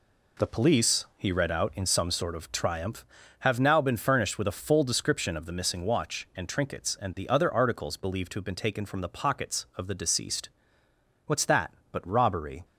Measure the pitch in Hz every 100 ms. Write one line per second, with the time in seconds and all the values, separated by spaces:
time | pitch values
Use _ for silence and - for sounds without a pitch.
0 | _ _ _ - - - 139 135 113 -
1 | - _ 104 90 82 82 107 - 92 -
2 | 87 - 87 82 - - 98 82 90 -
3 | - - - _ 131 120 139 156 135 113
4 | - 135 98 - 98 - - 151 131 113
5 | - - - 80 85 87 87 90 90 113
6 | 80 - - - 87 - 139 - - -
7 | 98 92 - 143 170 113 123 - 73 -
8 | 95 95 90 104 98 90 113 101 101 95
9 | 87 - 143 131 - - - - 95 92
10 | 87 - - - - _ _ _ _ _
11 | _ _ - 151 - 143 80 _ _ 90
12 | 85 113 120 90 76 67 -